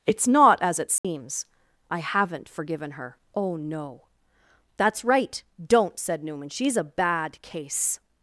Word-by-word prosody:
"It's 220 +3 +2
not 275 +3 +9
as 175 -2 +1
it - - -5
seems. 145 -8 -2 0.5
I 175 - -2
haven't 170 -3 -1
forgiven 155 -2 -8
her. 125 -4 -13 0.2
Oh, 195 -4 -2
no!" 150 -4 -10 0.7
"That's 215 +2 +1
right; 255 -3 +2 0.2
don't," 210 +1 +3
said 165 -4 -4
Newman. 145 -2 -10
"She's 260 - -1
a 215 - +1
bad 165 -1 -2
case." 150 -4 -2
165 Hz, 145 wpm, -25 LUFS, 150-205 Hz, 0.7 s, not